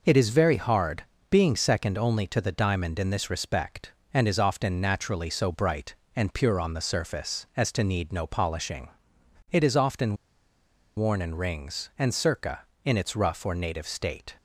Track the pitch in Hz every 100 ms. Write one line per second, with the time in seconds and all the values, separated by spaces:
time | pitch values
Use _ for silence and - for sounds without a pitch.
0 | - 135 107 131 165 123 - 110 82 76
1 | - _ _ 196 185 110 - 113 104 95
2 | 117 110 98 117 98 87 104 98 87 82
3 | 95 98 - 85 - 92 - - - _
4 | _ 139 110 95 98 - 104 90 98 98
5 | - 90 82 - 95 82 95 73 - -
6 | _ - 98 - 123 95 82 80 - 92
7 | 82 76 - - - - 113 - 98 90
8 | 80 92 80 - 87 82 - 69 - _
9 | _ _ _ - - 175 147 131 135 -
10 | 117 101 _ _ _ _ _ _ _ -
11 | 110 101 85 82 90 78 69 - - -
12 | 131 - 165 127 - 127 - _ 143 110
13 | 92 104 92 - 101 87 85 80 73 -
14 | 87 - - -